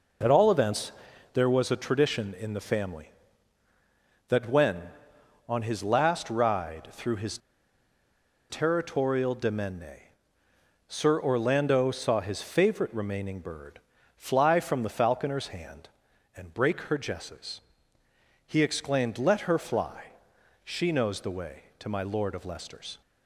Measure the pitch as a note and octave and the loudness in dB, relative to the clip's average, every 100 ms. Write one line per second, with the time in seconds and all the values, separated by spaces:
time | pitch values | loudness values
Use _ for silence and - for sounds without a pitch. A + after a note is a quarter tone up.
0 | _ _ A#2 D3 G#3+ E3 A2 G#2 - - | _ _ 4 6 6 4 2 0 -8 -14
1 | - - - C3 B2+ B2+ B2 B2 - C3+ | -20 -20 -6 0 4 2 2 -2 0 2
2 | D3 - G2+ F#2 G#2+ G#2 - G#2+ G2 D#2+ | 2 0 -6 -8 -8 -8 -2 -2 -2 -8
3 | D2+ _ _ _ _ _ _ _ _ _ | -16 _ _ _ _ _ _ _ _ _
4 | _ _ _ B2+ A#2 C#3+ C3+ F2 F2 - | _ _ _ 0 6 6 6 2 -10 -20
5 | - _ _ _ - A#2 A2+ G#2+ G2+ A#2+ | -20 _ _ _ -6 -4 -2 -4 2 4
6 | D#3+ E3+ - A2+ A#2 G2+ E2 D#2+ - - | 4 0 -4 0 2 2 -4 -12 -16 -8
7 | A#2+ G#2+ G#2 - _ _ _ _ _ _ | -4 -2 -4 -8 _ _ _ _ _ _
8 | _ _ _ _ _ - D#3 E3+ E3 C#3+ | _ _ _ _ _ -2 0 0 -2 -2
9 | C3+ C3 B2+ A#2+ A2+ G#2+ G2 F2+ D#2 - | 0 0 0 0 -2 -2 -6 -8 -14 -18
10 | - _ _ _ _ _ _ _ _ - | -20 _ _ _ _ _ _ _ _ 0
11 | D3+ D#3 D3 B2 A2+ C#3 C#3+ C3 C3 B2+ | 2 2 2 2 2 2 4 2 2 0
12 | - A2+ F#2+ G2 - - G3+ - D#3+ A2+ | 0 0 0 -8 -2 2 2 2 -4 -4
13 | G2+ G2 G2 F#2+ F2 D#2 C#2+ - _ _ | -4 -4 -6 -8 -10 -12 -16 -20 _ _
14 | _ _ - C3 D3+ E3+ - C#3 A2 - | _ _ 0 4 6 4 0 -2 -2 2
15 | A#2 B2+ - C#3 - F2 D2+ D2 - _ | 2 2 -2 -4 -6 -12 -14 -18 -20 _
16 | _ _ _ - F2+ D#2+ C3+ E3+ - D3 | _ _ _ -18 -12 0 2 2 -4 -4
17 | - F2+ - D2+ - - _ _ _ _ | -4 -8 -10 -16 -16 -16 _ _ _ _
18 | _ _ _ _ _ D#3 D3 - - C#3 | _ _ _ _ _ 2 2 0 -2 0
19 | A#2+ A2 C#3 G#3 - E3 - A2+ E2 - | 0 0 2 2 2 0 2 -2 -2 -8
20 | - - _ _ _ _ - - F3 D3+ | -18 -20 _ _ _ _ -12 -4 0 2
21 | A2 G2 G#2 F#2 E2 C2+ - _ A2 G2+ | 0 -2 -6 -6 -8 -12 -20 _ -6 -4
22 | G2 G#2+ G2+ F2+ F#2 E2 - - - - | -2 -2 -2 -4 -10 -10 -12 -14 -16 -16
23 | _ _ | _ _